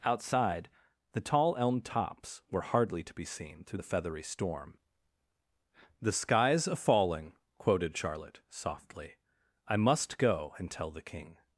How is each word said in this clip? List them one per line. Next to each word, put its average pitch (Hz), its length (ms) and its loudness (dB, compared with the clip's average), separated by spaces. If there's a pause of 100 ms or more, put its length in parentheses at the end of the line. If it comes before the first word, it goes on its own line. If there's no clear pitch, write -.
Outside, 113 640 2 (420)
the 117 100 -2
tall 151 360 2
elm 123 240 2
tops - 680 -6
were 90 220 -2
hardly 104 320 2
to - 100 -14
be 85 120 -8
seen 80 380 -12
through - 160 -8
the - 140 -8
feathery 82 320 -2
storm. 80 560 -6 (1200)
"The 104 120 0
sky's 135 560 2
a 165 80 -2
falling," 87 580 2 (220)
quoted 85 400 0
Charlotte, 78 420 -6 (100)
softly; - 680 -10 (520)
"I 107 80 2
must 120 420 4
go 80 400 2
and 87 140 -6
tell 80 200 -6
the 80 120 -12
king." 80 360 -14 (200)